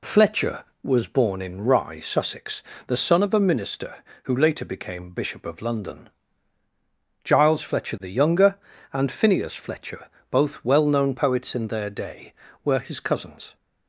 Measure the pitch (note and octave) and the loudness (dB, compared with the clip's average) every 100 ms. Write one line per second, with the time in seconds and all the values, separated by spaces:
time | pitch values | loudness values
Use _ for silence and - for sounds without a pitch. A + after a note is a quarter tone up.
0 | - G#3 G#3 - F#2 - - _ - B2+ | 2 4 4 2 -4 -6 -16 _ 0 0
1 | G#2 C3+ A2+ F#2+ F#2 F#2 A2 B2 - D#2+ | 2 2 2 0 -8 -4 2 2 2 -12
2 | - - - - - - - - - B2 | -4 -2 -2 -10 -12 -14 -14 -20 -6 -4
3 | - F3 G3 G#3 F#3+ C3+ G2 - - - | 2 2 4 2 2 0 -2 -8 -10 -12
4 | _ - - B2+ D#3 D#3 F2+ F#2+ - F2+ | _ -14 -4 2 2 0 -8 -8 -8 -10
5 | F2+ F2+ G#2 - E2+ E2+ A2+ A2+ F2 C#2 | -8 -8 -8 -8 -10 -6 -4 -4 -6 -12
6 | - _ _ _ _ _ _ _ _ _ | -20 _ _ _ _ _ _ _ _ _
7 | _ _ - C#3 D3+ D#3+ - C3 - G#2 | _ _ 2 4 6 2 -2 -4 -4 -8
8 | F#2+ G2+ D#3 E3+ G3 F#3 _ - - C#3 | -4 0 2 4 4 2 _ -20 -8 -2
9 | C#3 - A3 D#3+ E2 - - - - - | -2 2 2 2 -2 -8 -10 -10 -12 -14
10 | - _ _ B2+ D3 - A#2 C#3+ D3+ C#3+ | -16 _ _ 0 0 -2 2 2 4 2
11 | C#3 C3 C#3 B2+ - A#2+ A2 A2 G#2 G#2 | 0 2 0 0 -2 -6 -4 -4 -6 -6
12 | F#2+ - - _ - _ D3 C3 - D#3 | -8 -10 -20 _ -20 _ -2 -2 -2 -10
13 | - B2+ E2 D2+ - _ _ _ | -4 -4 -4 -16 -20 _ _ _